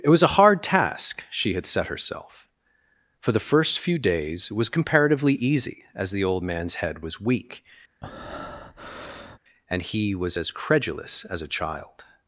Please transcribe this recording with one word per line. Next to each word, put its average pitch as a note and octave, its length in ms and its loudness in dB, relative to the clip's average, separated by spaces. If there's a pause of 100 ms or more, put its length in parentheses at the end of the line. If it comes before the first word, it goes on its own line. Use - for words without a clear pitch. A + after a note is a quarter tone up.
"It D3 60 4
was E3 140 8
a E3 40 6
hard G3+ 360 6
task - 640 -2
she - 240 -2
had F2+ 120 -4
set - 220 -2
herself. - 600 -10 (720)
For - 120 0
the A2 80 4
first - 400 2
few F3 200 0
days E2+ 520 0
was A2 160 0
comparatively D3 680 4
easy, C3 480 -2 (100)
as F#2+ 180 -2
the G2 120 0
old F#2 200 0
man's F2 320 -4
head D#2+ 280 -6
was D#2+ 180 -8
weak, A#2 420 -2 (2000)
and F2+ 140 -2
he G#2 320 -2
was F2+ 240 -2
as E2 140 -4
credulous - 760 -2
as F2 160 -6
a D#2 60 -8
child. - 580 -8 (220)